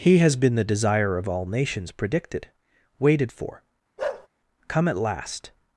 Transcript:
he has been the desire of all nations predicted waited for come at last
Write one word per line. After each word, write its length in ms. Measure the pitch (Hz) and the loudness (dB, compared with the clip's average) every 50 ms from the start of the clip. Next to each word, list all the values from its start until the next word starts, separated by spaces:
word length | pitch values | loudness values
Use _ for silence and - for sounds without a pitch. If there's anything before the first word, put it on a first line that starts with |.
he 160 | - 175 185 | 6 6 6
has 180 | 175 170 156 139 | 6 6 4 2
been 200 | 123 135 127 120 | 2 2 2 2
the 160 | 113 104 101 | 2 0 0
desire 440 | 107 101 113 104 104 107 104 98 92 90 | -2 0 0 0 2 2 0 0 -2 -4
of 100 | 92 101 | -4 -4
all 160 | 90 92 92 | -6 -6 -6
nations 460 | 92 101 127 139 - - 107 90 80 | -6 -4 -4 -4 -4 -6 -8 -10 -12
predicted 560 | - - 107 101 139 170 - _ - - - _ _ _ _ _ _ _ _ _ _ | -8 -8 -4 -2 -2 -4 -4 _ -10 -10 -10 _ _ _ _ _ _ _ _ _ _
waited 340 | _ 131 147 156 147 135 113 | _ 2 2 4 2 0 -4
for 300 | - - - - - - _ _ _ _ _ _ _ - 554 571 453 - - _ _ _ _ _ _ _ _ | -4 -12 -12 -12 -12 -16 _ _ _ _ _ _ _ -6 -6 -6 -6 -8 -18 _ _ _ _ _ _ _ _
come 200 | - - 160 170 | -4 -2 0 0
at 100 | 175 110 | 0 -2
last 540 | 90 110 107 - 135 - - - - - - _ _ _ _ _ | -2 -4 -4 -4 -6 -8 -12 -14 -16 -16 -20 _ _ _ _ _